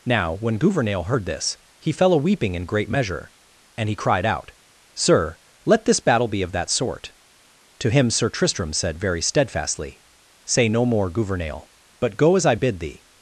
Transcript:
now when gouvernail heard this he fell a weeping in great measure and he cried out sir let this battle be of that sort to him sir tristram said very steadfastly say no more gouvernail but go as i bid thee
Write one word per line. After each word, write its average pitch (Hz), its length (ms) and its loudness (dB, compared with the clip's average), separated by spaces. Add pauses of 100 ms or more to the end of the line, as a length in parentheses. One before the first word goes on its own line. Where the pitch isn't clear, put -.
now 101 280 0
when 110 240 -2
gouvernail 110 460 0
heard 104 240 -2
this - 320 -6 (200)
he - 120 -4
fell 185 200 4
a 170 60 4
weeping 139 380 0
in 87 100 -4
great 104 240 -2
measure 92 420 -4 (460)
and 110 100 -2
he 104 80 -2
cried 98 300 0
out 95 260 -2 (440)
sir 90 420 2 (260)
let 220 220 2
this 226 140 2
battle 120 280 2
be 101 140 -2
of 90 120 -4
that 87 180 -4
sort - 420 -4 (680)
to 117 120 0
him 123 200 4
sir 110 200 0
tristram 95 420 -2
said 80 260 -4
very 90 240 -2
steadfastly 82 800 -2 (440)
say 120 240 2
no 117 160 2
more 104 240 0
gouvernail 87 600 -4 (300)
but 117 160 -2
go 170 220 4
as 160 80 0
i 131 100 4
bid 110 260 -2
thee 76 260 -10 (160)